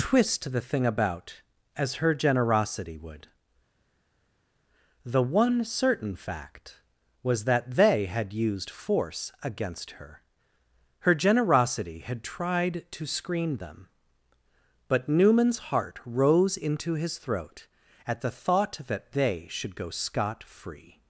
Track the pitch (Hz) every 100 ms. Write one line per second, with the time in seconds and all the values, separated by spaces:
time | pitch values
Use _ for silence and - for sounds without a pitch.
0 | - 262 214 - 135 127 - 139 123 110
1 | 101 87 - - _ _ _ - 135 -
2 | 165 151 147 127 117 110 104 - 82 80
3 | 80 76 - _ _ _ _ _ _ _
4 | _ _ _ _ _ _ _ _ _ _
5 | 123 127 123 175 240 240 226 - 262 240
6 | 107 92 - 82 69 - - - _ _
7 | _ _ 127 117 110 120 120 127 208 123
8 | 95 104 101 104 113 98 - - - 202
9 | 85 - - _ 139 98 98 87 - -
10 | 73 76 _ _ _ _ _ _ _ _
11 | 180 160 185 233 214 135 120 - 85 82
12 | 101 123 - - 175 175 180 170 - -
13 | 156 - - 175 165 127 82 80 92 _
14 | _ _ _ _ _ _ _ _ _ 127
15 | 135 156 196 226 240 226 - 131 92 -
16 | 120 120 139 165 190 - 156 147 170 156
17 | 165 - - 101 78 - - _ _ _
18 | - 113 123 - - 180 202 - 131 101
19 | _ 139 131 87 85 - 107 92 87 -
20 | - 123 104 113 - - 95 76 - _